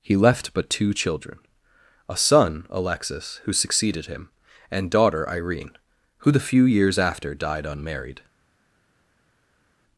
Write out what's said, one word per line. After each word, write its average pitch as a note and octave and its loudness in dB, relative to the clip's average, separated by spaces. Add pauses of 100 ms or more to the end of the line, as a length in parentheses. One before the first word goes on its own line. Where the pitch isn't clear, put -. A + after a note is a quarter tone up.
He - 0
left A#2 2
but - -4
two G2+ 0
children - -6 (680)
a - -6
son, F2+ 2
Alexis, F2 -6
who G2 -4
succeeded F2+ -2
him, C#2+ -12 (420)
and F#2 -4
daughter, F#2+ 4
Irene, E2+ -6 (480)
who D3 4
the C#3 4
few B2+ 4
years G2 4
after E2+ -2
died D2+ -6
unmarried. C#2+ -8 (1800)